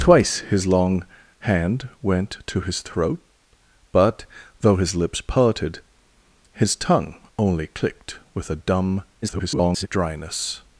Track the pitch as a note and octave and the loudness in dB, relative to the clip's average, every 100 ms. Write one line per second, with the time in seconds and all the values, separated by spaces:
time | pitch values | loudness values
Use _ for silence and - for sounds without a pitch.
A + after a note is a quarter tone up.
0 | - E3 G#2 - - G2+ F#2 F#2 F#2 F#2 | 8 6 6 -4 -2 0 2 2 2 0
1 | - - _ _ - F#2 E2+ B2+ B2+ _ | -4 -20 _ _ -2 0 0 -2 -6 _
2 | G2 F#2 G2 - - F#2+ F2+ F2 - F2+ | 0 0 -2 -8 -6 -4 -4 -8 -6 -2
3 | E2 F3 _ _ _ _ _ _ _ F#2 | -2 -2 _ _ _ _ _ _ _ 4
4 | G2+ - - - - _ G#2+ F#2+ F2+ F2+ | 4 2 -20 -20 -20 _ 4 4 2 0
5 | E2+ - - C3+ A#2+ G#2 D#2+ - _ _ | -2 -4 -2 2 2 2 -6 -8 _ _
6 | _ _ _ _ _ - G#3+ - - E3 | _ _ _ _ _ -2 -2 -2 0 0
7 | D#2+ - - - G#2 E2+ D#2 - A2 - | 0 -14 -14 0 0 0 -4 -4 -6 -6
8 | - - _ - - D#2 - F#2 F#2 F#2+ | -18 -18 _ -12 -8 -6 0 0 0 -2
9 | - _ A2 F#2+ F2+ - F2 F2 - G2 | -6 _ -8 -6 -4 0 0 0 -4 -4
10 | E2 D#2 D#2 - - - - | -4 -6 -10 -10 -10 -10 -16